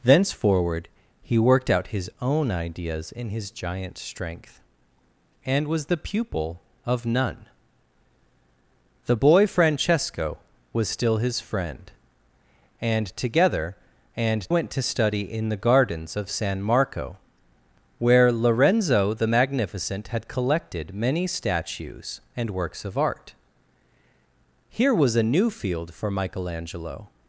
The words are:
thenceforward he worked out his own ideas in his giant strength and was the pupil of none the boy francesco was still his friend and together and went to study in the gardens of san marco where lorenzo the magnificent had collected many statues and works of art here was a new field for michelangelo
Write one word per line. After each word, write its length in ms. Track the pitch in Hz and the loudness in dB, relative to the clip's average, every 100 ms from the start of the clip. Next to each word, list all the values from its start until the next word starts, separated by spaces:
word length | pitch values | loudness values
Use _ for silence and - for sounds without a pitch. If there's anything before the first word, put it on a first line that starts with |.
thenceforward 840 | 120 156 202 - 107 92 87 82 82 _ _ _ | 8 6 6 0 2 4 2 -4 -8 _ _ _
he 160 | - 113 | -2 2
worked 320 | 117 131 - | 4 4 4
out 180 | 92 - | 0 0
his 220 | 104 92 _ | -6 -8 _
own 300 | 127 151 139 | -2 -2 0
ideas 640 | 87 85 82 82 80 80 | -2 -4 -6 -4 -6 -6
in 160 | - 117 | -10 -8
his 220 | 110 101 | -6 -8
giant 460 | - 87 92 92 - | -8 -6 -6 -8 -10
strength 640 | - - 85 85 - - _ _ _ _ _ _ _ _ | -14 -8 -8 -8 -16 -20 _ _ _ _ _ _ _ _
and 220 | - 139 147 | -2 -2 0
was 180 | 160 | -4
the 120 | 143 170 | -2 -4
pupil 640 | - 208 233 - 78 87 _ _ | -2 -4 -4 -4 -6 -8 _ _
of 200 | 120 123 | -4 -2
none 400 | 117 120 120 - - _ _ _ _ _ _ _ _ _ _ _ _ _ _ _ | 0 0 -2 -4 -18 _ _ _ _ _ _ _ _ _ _ _ _ _ _ _
the 100 | - | -2
boy 340 | 117 139 175 208 | 4 6 6 4
francesco 920 | - 160 147 - 165 - - 78 80 _ _ _ | 4 2 2 0 0 -2 -4 -6 -6 _ _ _
was 160 | 117 107 | -2 -2
still 280 | - 117 110 | 0 0 2
his 220 | 123 - | 0 -4
friend 500 | - 101 85 67 90 - _ _ _ _ _ _ _ _ | -6 -4 -4 -8 -16 -20 _ _ _ _ _ _ _ _
and 340 | 117 110 107 - | -2 0 -2 -4
together 600 | 123 143 180 92 82 - _ _ _ - | -2 2 2 2 -4 -8 _ _ _ -4
and 340 | 113 110 95 | 0 0 0
went 240 | 170 127 | -2 0
to 100 | - | -4
study 400 | - - 107 101 | -4 0 0 0
in 280 | 101 110 110 | -4 -4 -4
the 80 | 104 | 0
gardens 600 | 120 131 117 82 80 104 | 4 4 4 -2 -6 -8
of 140 | 101 | -6
san 300 | - 101 95 | -4 -2 -2
marco 580 | 101 123 135 - 65 - _ _ _ _ _ _ _ _ | 0 2 0 -4 -8 -12 _ _ _ _ _ _ _ _
where 320 | 120 123 123 | 4 6 6
lorenzo 840 | 117 120 113 143 226 180 113 98 | 4 2 4 4 4 2 2 2
the 140 | 110 110 | 0 2
magnificent 840 | 117 135 139 101 98 - 98 - | 2 2 0 -2 -4 -6 -8 -4
had 180 | 117 - | -6 -4
collected 680 | - 123 160 - 85 80 | -4 0 -2 -2 -8 -6
many 320 | 98 117 156 185 | -4 -2 -2 -4
statues 920 | - 110 85 - - 73 55 - - _ | -4 -2 -2 -4 -10 -12 -12 -14 -16 _
and 140 | - 117 | -6 -4
works 360 | 92 85 - | -2 -4 -6
of 120 | 98 110 | -6 -2
art 360 | 147 - - _ _ _ _ _ _ _ _ _ _ _ _ _ _ | -2 -4 -14 _ _ _ _ _ _ _ _ _ _ _ _ _ _
here 240 | - 269 | 0 2
was 200 | 208 131 | 4 4
a 80 | 113 | 4
new 280 | 110 147 226 | 2 2 0
field 420 | - 101 82 85 | -2 -4 -4 -6
for 160 | - 107 | -6 -4
michelangelo 1000 | 98 95 95 90 82 82 90 80 71 107 _ | -2 -4 -4 -6 -6 -8 -8 -10 -10 -14 _